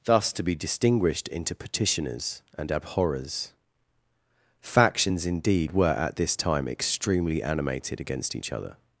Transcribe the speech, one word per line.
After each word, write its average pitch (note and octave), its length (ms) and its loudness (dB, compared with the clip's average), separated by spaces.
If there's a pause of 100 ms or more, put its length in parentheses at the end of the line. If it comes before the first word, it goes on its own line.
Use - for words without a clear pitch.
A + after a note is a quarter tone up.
Thus A2+ 280 4
to - 100 -4
be F2 120 2
distinguished F#2 720 2
into D#2+ 260 -4
petitioners - 880 -2 (160)
and D2+ 140 -4
abhorrers. D2+ 800 -2 (1080)
Factions F#2+ 680 4
indeed F2 460 0
were F2+ 200 4
at - 220 -2
this E2+ 200 0
time D2 320 0
extremely E2+ 760 0
animated C#2 580 -4
against C2 340 -6
each - 160 -8
other. G1+ 260 -8 (240)